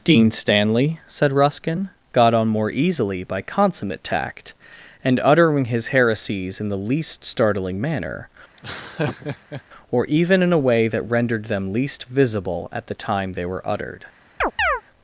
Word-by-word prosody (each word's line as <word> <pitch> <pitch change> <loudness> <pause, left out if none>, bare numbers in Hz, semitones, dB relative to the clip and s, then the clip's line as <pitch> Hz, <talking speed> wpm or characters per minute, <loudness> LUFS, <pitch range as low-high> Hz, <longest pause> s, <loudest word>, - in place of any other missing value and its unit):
Dean 115 -10 +6
Stanley, 110 +9 +3
said 145 -2 +1
Ruskin, 160 +7 +1 0.2
got 115 -2 +6
on 110 -1 +3
more 110 -1 0
easily 125 - -1
by 95 +1 -5
consummate 180 - -1
tact, - - -5 0.5
and 130 -1 +2
uttering 150 -2 +5
his 115 -1 -2
heresies 110 -7 +1
in 105 - -4
the 100 - -4
least 130 +11 -1
startling 100 -3 0
manner, 150 +2 -5 1.6
or 120 -1 +1
even 175 +5 +3
in 175 - +3
a 170 - +4
way 115 -5 +3
that 110 -1 -4
rendered 120 -2 -1
them 95 -3 -4
least 130 +6 -2
visible 105 -10 -1
at - - -8
the - - -8
time 95 -2 -4
they 90 -1 -6
were 90 +1 -7
uttered. - - -6
115 Hz, 145 wpm, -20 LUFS, 105-145 Hz, 1.6 s, Dean